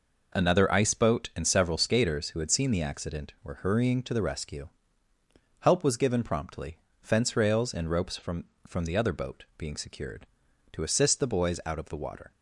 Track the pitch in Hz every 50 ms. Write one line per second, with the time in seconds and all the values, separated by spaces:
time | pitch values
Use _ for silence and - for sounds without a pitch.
0 | _ _ _ _ _ _ - 98 90 87 90 98 98 - - 98 107 - - -
1 | 117 113 117 - - - _ - 80 - - 98 92 85 80 - - - 113 120
2 | 117 82 76 73 - - - 82 78 76 - - 139 135 113 87 76 71 71 -
3 | - 78 76 73 73 - - _ - - 69 - - 90 101 117 123 127 123 127
4 | 123 - 120 117 95 73 67 - - - - 71 71 - _ _ _ _ _ _
5 | _ _ _ _ _ _ _ _ _ _ _ _ - 151 175 170 - 143 120 -
6 | 139 127 123 120 110 - - 73 71 - - - 69 71 - _ _ _ _ _
7 | _ - 110 110 120 - - 120 107 104 107 113 123 131 - 85 82 80 82 85
8 | 92 - - - - - 87 85 - _ _ _ _ - - 92 85 82 85 104
9 | 120 107 78 71 65 65 - _ - _ _ - 82 76 73 - - - - -
10 | 76 64 53 - - _ _ _ _ _ _ _ _ _ - - 80 - - -
11 | 143 147 - - 147 127 110 90 87 87 87 73 - 80 80 76 78 - - -
12 | 69 62 50 50 - - _ _